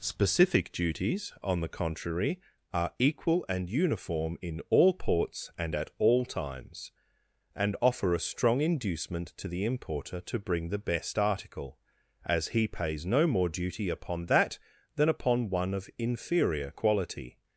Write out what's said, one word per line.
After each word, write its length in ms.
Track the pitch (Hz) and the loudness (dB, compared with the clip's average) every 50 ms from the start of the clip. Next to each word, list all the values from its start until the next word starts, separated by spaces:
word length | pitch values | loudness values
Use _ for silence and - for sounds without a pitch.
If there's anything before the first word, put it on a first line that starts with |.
| - | -6
Specific 680 | - - - 104 92 - - 180 - - 104 87 - | -8 0 0 0 2 6 4 4 6 6 0 0 0
duties, 600 | - - 87 82 78 - 90 107 165 208 - - - - - | -4 -2 -2 -2 0 0 0 0 0 -2 -6 -10 -14 -6 -2
on 180 | 98 92 87 | 0 0 0
the 60 | 82 | 0
contrary, 760 | 80 - - 90 82 80 - - 87 82 85 101 135 180 - _ - _ _ _ _ | -4 -2 -2 -2 -2 -2 -4 -4 -4 -2 0 0 -2 -2 -6 _ -20 _ _ _ _
are 220 | - 87 85 - _ _ | -2 -2 -2 -2 _ _
equal 440 | 123 143 156 - - 165 165 180 - - | 2 2 2 0 0 2 2 2 0 -2
and 200 | 92 92 90 87 | -2 -2 -2 -2
uniform 720 | 101 139 185 165 117 - - - 85 80 80 80 85 - | 0 0 0 0 0 -2 -2 -4 -2 -2 -2 -2 -4 -6
in 200 | - 87 80 78 - _ | -6 -6 -6 -6 -2 _
all 240 | 110 127 170 190 | 4 6 6 6
ports 580 | 180 - - - 90 85 - - - - - - _ - | 4 2 2 2 4 4 2 0 -2 -14 -14 -12 _ -4
and 160 | 85 82 80 | -4 -2 -2
at 160 | 76 78 - _ | -4 -4 -6 _
all 260 | _ 107 110 120 127 123 | _ 4 6 6 4 2
times, 680 | - - 92 76 71 65 65 58 - - - - - _ _ _ _ _ _ _ _ _ _ _ _ _ | 0 -4 -4 -4 -4 -6 -10 -12 -14 -16 -16 -16 -16 _ _ _ _ _ _ _ _ _ _ _ _ _
and 200 | - 101 104 98 - | -2 -2 -2 0 2
offer 320 | 117 127 - - - 90 87 | 2 2 2 2 0 2 2
a 60 | 85 | 0
strong 420 | - - - - - 117 120 135 | -2 -6 -4 2 2 2 4 4
inducement 680 | 151 165 175 135 - 101 85 76 - - 90 85 87 - _ | 2 2 0 0 0 -2 -2 -2 -4 -4 -4 -4 -4 -6 _
to 100 | - - | -10 -8
the 180 | 90 85 90 98 | -6 -4 -2 0
importer 540 | 113 131 123 - - 78 73 - - - 90 | -2 -2 -4 -4 -4 -4 -4 -4 -6 -8 -8
to 180 | - - - | -6 -4 -6
bring 300 | 107 - - 87 85 85 | -6 -2 0 0 0 0
the 100 | 85 95 | -2 -4
best 400 | 101 - - 87 82 - - - | -2 0 0 -2 -2 -2 -2 -2
article, 600 | 107 104 107 98 92 - - - 80 71 65 - _ _ _ _ _ _ _ _ _ - | 0 2 2 0 -2 -4 -12 -10 -10 -10 -10 -12 _ _ _ _ _ _ _ _ _ -2
as 260 | - 85 82 - - | 0 0 0 0 0
he 180 | - 117 113 | 0 0 0
pays 400 | 107 - - 87 80 78 76 80 | 0 0 -2 -2 -2 -2 -2 -2
no 180 | 90 110 139 170 | 0 2 2 2
more 240 | 165 127 92 92 85 | 2 2 2 2 0
duty 400 | 80 - 90 92 - - 104 90 | 0 -2 -4 -4 -2 -2 -4 -4
upon 380 | 82 - - - 87 85 85 | -4 -4 -4 -6 -4 -4 0
that 320 | 85 131 165 196 - - - _ _ _ _ _ _ _ | 2 2 2 2 0 -4 -14 _ _ _ _ _ _ _
than 120 | - 151 160 | 0 2 2
upon 400 | 156 - - 127 123 123 120 98 | 2 0 0 0 2 2 0 0
one 240 | 90 87 90 95 98 | 0 0 0 0 -2
of 160 | 98 92 - _ | -4 -4 -8 _
inferior 720 | - 117 120 123 - - - 170 175 143 92 78 73 69 69 | -4 -2 -2 -2 -4 -4 -2 0 2 2 2 0 -2 -4 -6
quality. 680 | - - - 107 107 101 90 - - - 64 62 - _ _ _ _ | -6 0 2 2 2 2 0 -4 -6 -10 -10 -12 -14 _ _ _ _